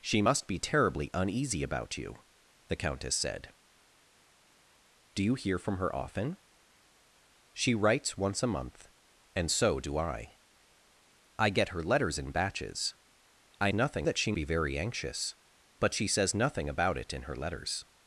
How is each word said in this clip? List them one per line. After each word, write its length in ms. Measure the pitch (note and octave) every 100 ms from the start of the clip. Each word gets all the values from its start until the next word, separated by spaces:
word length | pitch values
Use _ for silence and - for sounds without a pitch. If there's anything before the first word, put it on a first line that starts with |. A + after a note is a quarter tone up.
"She 220 | - G#2+
must 260 | G#2 C#3+ -
be 120 | F2+
terribly 520 | - D#3 G#2 D2 D2
uneasy 480 | - F#2+ A2 C#3+ F#2
about 360 | C2+ B1+ - -
you," 260 | G1+ - - _ _ _ -
the 80 | -
countess 400 | D#2+ C2 B1+ -
said. 360 | B1+ G1+ - - _ _ _ _ _ _ _ _ _ _ _ _ _ _ _ -
"Do 80 |
you 100 | G2
hear 240 | C3 G2 F2+
from 200 | - F#2+
her 160 | F#2
often?" 440 | C2+ C2 - A#2+ F#3 _ _ _ _ _ _ _ _ _ _ _
"She 220 | - -
writes 420 | A2+ G#2+ B2 - -
once 280 | G2 G2+
a 80 | B2+
month, 360 | D#2+ B1 - - - _ _ _
and 160 | F#2+ E2
so 300 | - A2+ C#2
do 180 | C#2+ D2
I. 400 | E2 A#1+ - - _ _ _ _ _ _ _ _ _ -
I 100 | G#2+
get 200 | G2 G2+
her 120 | F2
letters 380 | D#2+ C#3 G#2 -
in 100 | C#2
batches. 640 | E2+ F#2+ - G1+ G1+ - - _ _ _ _ _ _
I 120 | G2+
nothing 340 | G2 C#3 -
that 160 | D2+ -
she 140 | -
be 100 | G2
very 340 | C#2+ E2 D2+ C#2
anxious, 560 | G2+ - - - - - _ _ _ _
but 140 | G#2+
she 120 | - G2+
says 280 | - F#2+
nothing 340 | G2+ C3 - D2
about 300 | C#2+ F#2 C#2
it 160 | -
in 80 | B1+
her 140 | C#2 B1+
letters. 480 | D#2 E2+ - - - _